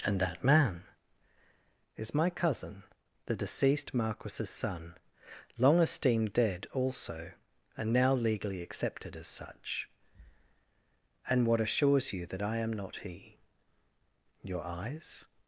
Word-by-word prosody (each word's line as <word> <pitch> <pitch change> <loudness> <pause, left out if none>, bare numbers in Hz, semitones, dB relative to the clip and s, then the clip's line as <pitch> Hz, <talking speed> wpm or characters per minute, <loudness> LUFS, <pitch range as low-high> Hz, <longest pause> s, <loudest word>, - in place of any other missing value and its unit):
"'And 100 -1 +1
that 90 -2 -2
man?' 130 - +5 1.1
"'Is 110 0 -5
my 160 +4 +3
cousin, 160 - -2 0.4
the - - 0
deceased 140 +2 +1
marquis's 110 -3 -2
son, 85 -1 -5 0.6
long 140 +8 +6
esteemed 115 - +3
dead 105 -7 +1
also, 130 -11 -3 0.4
and 110 +1 -1
now 130 +2 +5
legally 110 -6 -1
accepted 85 - -4
as - - -9
such.' - - -5 1.4
"'And 125 -2 +4
what 115 0 +3
assures 135 +3 +3
you 90 -2 -4
that 95 +2 -7
I 105 +3 -1
am 115 0 -1
not 100 -4 -6
he? 85 - -12 1.0
Your 90 -3 -5
eyes? 105 - -7
110 Hz, 120 wpm, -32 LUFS, 95-130 Hz, 1.4 s, long